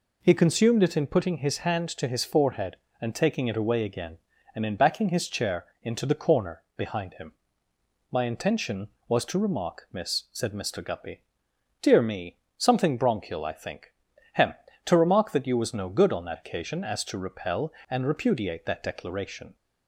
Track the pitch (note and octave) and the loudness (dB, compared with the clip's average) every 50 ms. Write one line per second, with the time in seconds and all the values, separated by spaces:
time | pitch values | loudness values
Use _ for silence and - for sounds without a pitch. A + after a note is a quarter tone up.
0 | _ _ _ _ _ F3+ F3 - F3 E3 - - G#3+ A#3 A#3+ A3 F#3 D#3+ - D#3 | _ _ _ _ _ 6 6 8 6 4 4 6 4 6 6 6 4 4 2 -2
1 | C#3+ - - F#3 - F#3 F3 C#3+ C3+ C#3+ - - - F3 E3+ E3+ E3+ D#3+ - - | -2 2 0 0 0 0 -4 -2 -2 -4 -4 -2 -2 -2 -2 -2 -4 -6 -6 -4
2 | - C3 B2+ A#2+ - - - D#3+ C#3+ C3 - - G2 F2+ - _ _ _ _ _ | -4 -4 -2 -4 -4 2 2 4 4 4 0 -2 -6 -6 -8 _ _ _ _ _
3 | A#2+ A2+ A2 - D#3+ D3+ - - C3 A#2+ G2+ A2+ G#2+ A2 A#2+ A#2 A2 G2+ - F#2+ | -8 -6 -2 2 0 0 2 0 -2 -2 0 0 0 0 0 0 -2 -4 -6 -8
4 | F2 E2 E2+ _ _ _ _ _ _ - _ A2 A2 G#2+ G#2 G2 C3+ D#3+ - - | -10 -10 -12 _ _ _ _ _ _ -12 _ -6 -4 -4 2 4 4 4 4 0
5 | A3 F#3 E3 F3 - - - - A#2+ G2+ F2+ E2+ - _ _ _ _ B2 A#2+ - | -2 0 0 -2 -4 -4 -4 -4 -2 -2 -2 -4 -8 _ _ _ _ -8 -6 -4
6 | - C3+ D3+ - - - D#3+ B2 G2+ F2 D#2+ - _ _ _ - G2+ - - A2 | -2 -2 -2 0 4 2 2 4 2 -4 -12 -14 _ _ _ -8 -8 -6 -6 -8
7 | G2 F#2 - - E2 D#2 _ _ _ _ _ _ _ _ _ _ _ _ _ _ | -8 -8 -14 -16 -18 -18 _ _ _ _ _ _ _ _ _ _ _ _ _ _
8 | _ _ - B2+ B2 A#2+ A#2 - - F#3+ A3+ A3 - - G#2+ F#2+ G2+ - _ _ | _ _ -2 0 0 0 -4 -2 0 0 0 0 -2 -4 -6 -6 -8 -12 _ _
9 | _ _ A#2 A#2+ - - - F3+ G#3+ G#3 E3+ G#2+ F2 E2 - - - _ - F#2 | _ _ 0 0 0 0 -2 0 0 0 0 -2 -4 -6 -8 -12 -20 _ -10 -8
10 | F2+ - - - - _ _ - - G#2+ F#2+ G2+ F#2 - - G2+ F2 - F2 - | -6 -4 -6 -6 -6 _ _ -6 -6 -6 -6 -6 -8 -8 -8 -8 -6 -8 -8 -8
11 | - - F#2 _ _ _ _ _ _ _ _ _ _ _ _ _ - D4 B3+ E3 | -8 -14 -14 _ _ _ _ _ _ _ _ _ _ _ _ _ 4 6 6 6
12 | A#2+ A2 G#2+ F#2 F2 E2+ _ _ _ _ _ _ - - B3 G#3 - E3 C3 A#2 | 6 4 -2 -6 -8 -12 _ _ _ _ _ _ 2 4 4 4 4 2 2 2
13 | C3 B2 A2 G2+ - - F#2 D#2+ D2+ D2+ D#2 - - E2+ D2 - - _ _ _ | 2 2 2 0 -4 -8 -8 -6 -6 -6 -8 -8 -12 -12 -12 -12 -18 _ _ _
14 | _ _ _ _ _ _ _ - C3+ B2 - _ _ - _ _ _ - F3+ E3+ | _ _ _ _ _ _ _ 2 2 2 0 _ _ -20 _ _ _ 2 4 4
15 | E3 E3+ F#3+ G#3+ G#3+ - - D3 B2+ C3 B2+ A#2 A2+ G#2+ - G#2 F#2+ F#2 F#2+ B2 | 6 6 4 2 2 2 -2 -4 0 0 0 0 0 -2 -4 -6 -6 -4 2 2
16 | G3+ F#3 G#2+ F2 F2 E2+ D2 - _ - - F2 D#2+ - D3 F3 G3+ G#2+ G#2+ - | 4 4 2 -4 -4 -8 -10 -10 _ -8 -8 -8 -6 -6 -6 -6 -6 -6 -6 -6
17 | - - - G2 F#2 F#2 _ - - F#2 F2 G#2 C#3+ D#3+ - - - _ B2+ C3 | -6 -6 -6 -6 -6 -8 _ -8 -6 -4 -2 -2 -4 -6 -8 -16 -10 _ -4 -2
18 | B2+ C3+ D#3 - - B3 G3+ A#2 G#2 F2+ E2+ E2 _ - F2+ - - F#2+ - - | -2 -2 -2 0 0 0 0 2 0 -4 -4 -6 _ -6 -6 -4 -6 -8 -8 -6
19 | - F#2 F2 G2 G2 - - - - - - _ _ _ _ _ _ | -10 -8 -6 -6 -8 -8 -10 -16 -16 -18 -20 _ _ _ _ _ _